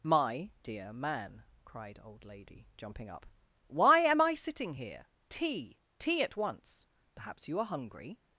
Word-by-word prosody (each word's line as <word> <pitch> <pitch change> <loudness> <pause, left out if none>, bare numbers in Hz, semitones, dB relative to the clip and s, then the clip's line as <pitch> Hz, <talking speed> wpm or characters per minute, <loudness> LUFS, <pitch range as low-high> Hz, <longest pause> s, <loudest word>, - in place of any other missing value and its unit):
"My 165 +4 +2
dear 105 -3 -10
man," 130 -3 -6 0.2
cried 105 -2 -15
old 110 -1 -20
lady, 105 +3 -20
jumping 105 0 -13
up, - - -15 0.4
"why 175 - +8
am 315 -1 +6
I 325 +1 +5
sitting 320 0 -5
here? - - -12 0.2
Tea! 330 -3 -5 0.2
Tea 320 -2 +1
at - - -3
once! 210 0 -5 0.3
Perhaps - - -13
you - - -4
are 225 - 0
hungry?" 135 - -10
145 Hz, 150 wpm, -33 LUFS, -, 0.4 s, why